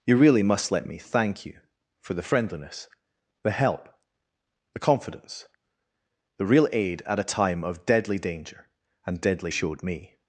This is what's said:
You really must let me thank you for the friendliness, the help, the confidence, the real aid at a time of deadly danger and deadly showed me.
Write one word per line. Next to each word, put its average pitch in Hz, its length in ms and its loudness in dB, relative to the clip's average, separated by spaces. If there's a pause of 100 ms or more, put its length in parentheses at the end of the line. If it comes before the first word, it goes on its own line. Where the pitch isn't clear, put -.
You 123 120 6
really 131 260 8
must 101 280 0
let 92 160 -2
me 80 100 -10
thank 107 480 -2
you - 120 -14 (440)
for - 120 -8
the 85 100 -4
friendliness, 87 640 -4 (560)
the 107 80 2
help, 110 380 -2 (840)
the - 60 -12
confidence, - 680 -2 (920)
the 101 80 -2
real 139 260 6
aid 92 340 -2
at 104 140 -2
a 101 40 -2
time 92 400 0
of 85 220 -8
deadly 104 320 2
danger 85 500 -10 (380)
and 90 160 -6
deadly 90 300 0
showed 80 320 -4
me. 87 360 -10 (120)